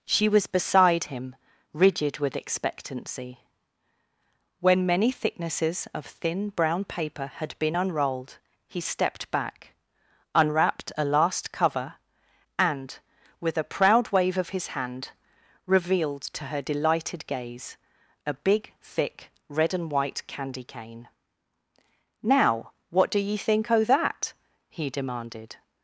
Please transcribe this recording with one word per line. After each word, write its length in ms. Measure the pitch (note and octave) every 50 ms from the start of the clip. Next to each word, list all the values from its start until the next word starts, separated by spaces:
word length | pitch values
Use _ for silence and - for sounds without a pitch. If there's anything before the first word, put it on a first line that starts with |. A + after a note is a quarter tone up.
| _
She 220 | - - - G#3
was 200 | G#3+ G3+ G#3 G3
beside 580 | - - F3+ - - - F#3+ F#3 F3+ E3+ E3+ -
him, 300 | - C#3 B2 B2+ C3 B2+ _ _ _ _ _ _ _ -
rigid 460 | D3+ F3+ G3 - - D#3 D3 - -
with 160 | D3 C3+ -
expectancy. 1040 | C#3+ - - - - - - - - - - C3 B2+ - - - - B2+ B2 B2 _ _ _ _ _ _ _ _ _ _ _ _ _ _ _ _ _ _ _ _ _ _ _ _ _
When 260 | F3+ F3+ F#3 F#3 F#3
many 260 | F3+ F3 F#3 G#3 B3+
thicknesses 760 | B3+ - - D#3 _ - E3+ E3 - - E3 D#3+ F3 - - - -
of 120 | D#3 D3
thin 440 | - - _ - E3 E3+ F#3+ G#3 G#3
brown 360 | - - E3 D#3 E3 F#3 G3+
paper 420 | - - F#3 D#3+ D3+ _ - C#3
had 300 | C#3 - - D#3+ C#3+ - _
been 180 | D#3 D#3 D#3+
unrolled, 640 | F3 F#3 F#3+ E3+ D3+ C#3+ C#3 C3 B2+ B2+ - - - _ _ _ _ _
he 140 | _ - F3+
stepped 480 | E3 - - - F#3+ - - - - _
back, 420 | - C#3+ B2 A2+ _ _ - - _ _ _ _ _ _ _ _ _ _ _ _ _
unwrapped 560 | D#3 D#3 D3+ D3+ D#3 E3 - - - - - -
a 80 | - D3+
last 460 | C#3+ C#3+ D3 D#3+ F#3 - - - -
cover, 440 | - - F3+ D3+ - C3 B2+ D3+ - _ _ _ _ _ _ _ _ _ _ _ _ -
and, 400 | F#3 E3+ C#3+ C3+ C3+ C3 - - _ _ _ _ _ _ _ _
with 180 | E3+ E3 D#3+
a 140 | D#3+ D3+ _
proud 400 | - - G3 F#3+ G#3+ A#3+ A3+ -
wave 260 | - F#3+ F3+ F#3 E3+
of 120 | F#3 F3+ -
his 180 | - F#3 -
hand, 440 | - - D3 B2+ B2 B2 C3 C3 - _ _ _ _ _ _ _ _ _ _ _
revealed 560 | - F#3+ F#3+ E3 E3+ F#3+ F3+ E3 D3 C#3+ C#3+ - - -
to 120 | - D#3
her 160 | C3 D3+ C#3+
delighted 640 | C3+ - D3 D3 D3+ D#3 D#3+ E3 D#3+ - - D#3+ -
gaze 500 | - C#3 B2+ B2 A#2+ A#2+ B2+ - - - _ _ _ _ _ _ _ _ _ _
a 80 | D3 C#3+
big, 400 | _ _ F#3+ G3+ G#3+ G#3 - _ _
thick, 480 | _ - - - D3 - _ - - _ _ _ _ _
red 240 | D3 D3+ D#3 D#3+ -
and 160 | F3+ E3+ D#3
white 340 | D3 C#3 C#3 C#3+ - - -
candy 360 | - - - C#3 C3+ B2+ C3 B2
cane. 440 | - - B2 A2 A2+ A#2 A#2 A#2 - _ _ _ _ _ _ _ _ _ _ _ _ _ _ _ _ _ _ _ _ _ _
"Now, 480 | - G#3 C4+ C#4 G3 B2+ A#2 A2+ A#2 - _ _ _ _
what 200 | E3 F#3 F3 -
do 80 | - G3+
ye 180 | G3+ G3+ G#3
think 340 | G3+ - - G#3+ G#3+ A3 -
o' 140 | A3+ A3 A3
that?" 480 | G#3 B3 D#4+ E4 - - _ - - - _ _ _ _ _ _ _
he 200 | _ - D#3 C3+
demanded. 680 | - C#3+ C3 C3 B2 A#2+ A#2 A#2 - A2+ A2+ - - _ _ _ _ _